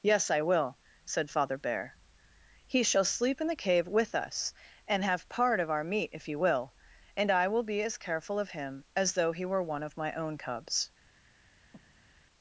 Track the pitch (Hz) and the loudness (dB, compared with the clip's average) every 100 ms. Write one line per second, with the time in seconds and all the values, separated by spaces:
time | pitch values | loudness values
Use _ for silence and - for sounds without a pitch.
0 | 202 208 - 151 156 175 131 - - - | 4 2 4 2 4 2 2 -4 -20 -20
1 | - - 151 151 139 135 127 107 123 - | -6 -4 0 0 0 -2 -2 -4 -4 -12
2 | - - - - - - - 254 226 196 | -20 -20 -20 -20 -20 -20 -2 0 4 2
3 | 180 - 247 269 320 330 202 175 175 208 | 2 0 0 0 -2 -2 2 2 4 0
4 | 220 156 - - - - - - - 196 | 2 -2 -4 -6 -6 -8 -20 -20 -4 0
5 | 196 180 - - 247 214 160 151 160 208 | 2 -2 -2 0 2 2 2 0 0 -2
6 | 175 160 - 147 180 139 131 - - - | -2 -6 -6 0 2 2 0 -14 -20 -20
7 | - - 202 185 185 226 220 208 220 - | -10 -2 2 2 2 0 0 -2 -2 -6
8 | - 160 - 208 196 165 139 135 - 190 | -4 -4 -2 -4 -4 -6 -8 -8 -6 -2
9 | 190 185 165 165 185 190 170 143 151 - | 0 2 0 0 -2 -2 -2 -4 -6 -4
10 | 156 156 160 151 - 117 - - - _ | -6 -4 -6 -6 -6 -8 -4 -6 -6 _
11 | - _ _ _ _ _ _ - - _ | -20 _ _ _ _ _ _ -20 -20 _
12 | - - _ _ | -20 -20 _ _